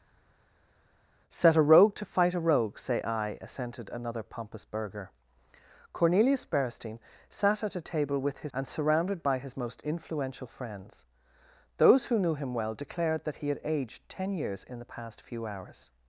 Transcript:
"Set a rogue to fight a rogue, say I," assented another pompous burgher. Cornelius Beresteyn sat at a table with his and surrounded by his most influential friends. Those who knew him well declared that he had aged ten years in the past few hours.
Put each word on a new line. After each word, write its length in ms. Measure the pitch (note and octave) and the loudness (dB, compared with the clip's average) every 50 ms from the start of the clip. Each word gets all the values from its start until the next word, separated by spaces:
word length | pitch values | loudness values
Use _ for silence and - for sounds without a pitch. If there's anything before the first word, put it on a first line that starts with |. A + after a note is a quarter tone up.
| _ _ _ _ _ _ _ _ _ _ _ _ _ _ _ _ _ _ _ _ _ _ _ _ _ _ | _ _ _ _ _ _ _ _ _ _ _ _ _ _ _ _ _ _ _ _ _ _ _ _ _ _
"Set 260 | - - - E3 D3+ | -6 4 4 6 6
a 60 | D#3+ | 6
rogue 340 | D3+ C#3+ D#3 E3+ G3+ G#3+ - | 8 10 10 10 10 8 4
to 100 | - G#3 | -6 -12
fight 300 | - - F#3+ F3 F3+ F3 | -4 0 2 2 2 2
a 40 | F3 | 0
rogue, 380 | D#3+ E3 D3+ B2+ A2+ G#2 - | 2 2 2 2 2 0 -4
say 240 | - - - B2 A2+ | -6 -2 -2 -2 -2
I," 380 | - A2+ A2+ A2 G#2+ G#2+ F2 - | 0 -2 -2 -2 -2 -4 -6 -8
assented 480 | - - - - B2 A#2+ A#2+ - A2 - | -10 -8 -6 -6 -6 -6 -6 -10 -10 -8
another 320 | - A#2+ A#2+ A#2+ A2+ A#2 | -8 -6 -6 -4 -6 -6
pompous 420 | G#2+ _ - - A2+ G2+ - G#2+ - | -8 _ -10 -10 -10 -10 -10 -12 -10
burgher. 460 | _ - A2 A2 G2+ - G#2 F#2+ - _ _ _ _ _ _ _ _ - - _ - - - - - | _ -6 -6 -6 -6 -6 -10 -10 -10 _ _ _ _ _ _ _ _ -20 -20 _ -20 -20 -20 -20 -18
Cornelius 540 | - - E3+ E3 F3 F#3+ A3+ C4 C#4 B3 - | -2 2 2 4 4 4 4 4 2 0 -2
Beresteyn 540 | _ - C#3+ C3+ A#2+ - - - A2 A2 A#2 - - - - - _ | _ 0 0 0 0 -4 -6 -8 -10 -10 -10 -16 -20 -20 -20 -20 _
sat 340 | - - - G3+ G#3 - - | -4 0 0 0 2 0 -4
at 120 | G#3 - | -4 -4
a 60 | F3+ | -6
table 380 | D#3 - - D#3 D3 C#3 C#3+ C#3 | -8 -4 -2 0 0 0 0 0
with 200 | C3 C#3 C#3 - | 0 -2 -4 -4
his 140 | - C#3+ | -10 -6
and 120 | - C3+ B2 | -4 -4 -4
surrounded 560 | - - - D3 D3+ D3+ D#3+ F3 F#3 G3+ E3 | -4 -4 0 2 2 2 2 2 0 -4 -2
by 180 | - C#3 C3+ C3 | 0 0 0 0
his 180 | B2 C3+ - | -4 -8 -6
most 240 | C3+ B2 A#2 - - | -4 -6 -6 -6 -6
influential 680 | - D3+ D#3 E3+ - - E3 D3+ C3+ C3 C3 - C3 | -4 -4 -4 -4 -4 -6 -4 -2 -2 -4 -6 -8 -12
friends. 600 | - - - C3 A2+ G#2 G2 F#2+ A2+ - - - _ _ _ _ _ _ _ - - - - _ _ _ | -12 -8 -10 -8 -8 -8 -10 -10 -14 -16 -18 -18 _ _ _ _ _ _ _ -20 -20 -20 -20 _ _ _
Those 300 | - - F3+ B3 C4 - | 6 8 8 8 8 4
who 140 | - A#3+ G#3+ | 0 0 2
knew 140 | F#3 E3+ D#3 | 2 0 0
him 200 | C#3 D3 B2+ B2 | -2 -4 -4 -2
well 200 | A#2+ G#2+ A2 A2 | -2 -2 -2 -4
declared 500 | - D3 - - F3 E3+ D#3+ D#3+ D#3 - | -6 -10 -8 -4 -2 -2 0 -2 -2 -4
that 120 | D3+ C#3+ | -6 -6
he 120 | - - C#3+ | -4 -4 -4
had 100 | C#3 - - | -4 -2 -2
aged 440 | - D#3+ D3 C3 A2+ - - _ _ | -2 -2 -2 -2 -4 -8 -16 _ _
ten 220 | - - F#3 G3 | -8 -6 -4 -4
years 320 | G3 F3 C3+ G#2+ G2 G2 | -2 -2 -2 -4 -4 -6
in 160 | - - B2+ A#2+ | -8 -10 -10 -10
the 60 | A#2 | -10
past 360 | - - - A#2 A2+ - - | -12 -10 -10 -10 -10 -12 -14
few 240 | - - A#2+ A#2 A2+ | -12 -8 -6 -6 -4
hours. 460 | A2 G2+ G2 F#2 - - - - - _ _ _ | -4 -6 -6 -8 -10 -10 -12 -12 -12 _ _ _